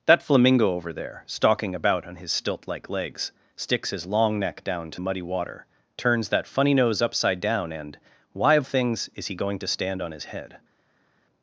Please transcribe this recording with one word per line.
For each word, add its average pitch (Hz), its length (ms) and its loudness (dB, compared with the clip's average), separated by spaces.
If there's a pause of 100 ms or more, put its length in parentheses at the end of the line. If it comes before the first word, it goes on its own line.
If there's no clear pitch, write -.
That 165 160 8
flamingo 127 480 6
over 85 200 -4
there, 78 360 -10
stalking 107 480 2
about 92 320 0
on 87 80 -12
his 85 160 -10
stilt - 360 -4
like 82 220 -8
legs, 92 420 -6 (240)
sticks - 360 -4
his 87 160 -8
long 107 320 2
neck 92 240 -4
down 85 280 -6
to 90 100 -10
muddy 92 240 -4
water, 90 420 -6 (320)
turns 117 320 0
that 95 160 0
funny 139 300 2
nose 117 260 2
upside 107 380 0
down 98 320 -2
and 76 260 -10 (360)
"Why, 123 220 4
of 143 120 2
things, 123 520 0
is - 120 -10
he 98 80 -6
going 98 240 -2
to 95 80 -6
stand 95 340 -2
on 82 120 -4
his 76 120 -12
head?" 78 340 -12 (840)